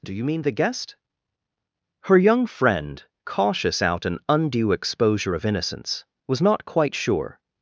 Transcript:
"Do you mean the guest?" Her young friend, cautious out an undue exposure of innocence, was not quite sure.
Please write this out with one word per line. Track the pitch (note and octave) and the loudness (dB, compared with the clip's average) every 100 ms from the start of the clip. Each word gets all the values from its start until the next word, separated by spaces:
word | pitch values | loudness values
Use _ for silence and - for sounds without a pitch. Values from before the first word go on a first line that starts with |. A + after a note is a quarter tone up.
"Do | - | -10
you | G2 | -6
mean | C3 D#3+ | -4 -2
the | D3 | -4
guest?" | G#2+ F#3+ B3+ - - _ _ _ _ _ _ _ _ _ _ | -2 -4 -4 -14 -18 _ _ _ _ _ _ _ _ _ _
Her | - F#3+ | 4 6
young | F#3+ A#3+ A#3 | 6 4 0
friend, | - B2+ F2+ D2 C2+ _ _ - | 2 2 2 -4 -12 _ _ -8
cautious | - G3+ F#3+ F2 - | -2 0 0 -2 0
out | F2+ E2+ F#2+ | 0 0 -4
an | F2 - | -4 0
undue | D3+ D#3 B2 G#2+ | 0 2 0 0
exposure | F#2 - - A2+ G#2+ G2 | 0 -4 0 2 2 -2
of | E2 G#2+ | -2 -2
innocence, | G2+ - - - - _ _ - | -2 -4 -8 -10 -10 _ _ -6
was | B2+ | 0
not | F#3+ G#3+ - | 2 0 -2
quite | E3 C#3+ | 0 0
sure. | - - F2+ - - _ _ | 0 0 0 -2 -12 _ _